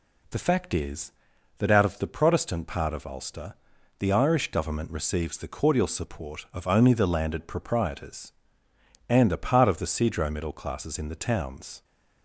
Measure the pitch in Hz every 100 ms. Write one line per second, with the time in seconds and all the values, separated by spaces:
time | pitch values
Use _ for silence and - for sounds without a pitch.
0 | _ _ _ 101 - 180 - 82 71 71
1 | - _ _ _ _ _ 101 104 101 -
2 | 95 - 156 170 - 85 78 - 80 76
3 | 71 67 - - 69 - _ _ _ _
4 | 98 101 143 165 - - 78 78 78 78
5 | - 90 85 - - - 151 131 92 -
6 | 82 - 76 76 - 92 90 101 123 113
7 | 92 82 80 80 - 90 - 117 90 71
8 | - - - _ _ _ _ _ _ _
9 | - 123 117 - - 127 117 85 - -
10 | 117 - 76 76 76 - - 67 80 76
11 | 76 80 - 110 67 67 - - _ _
12 | _ _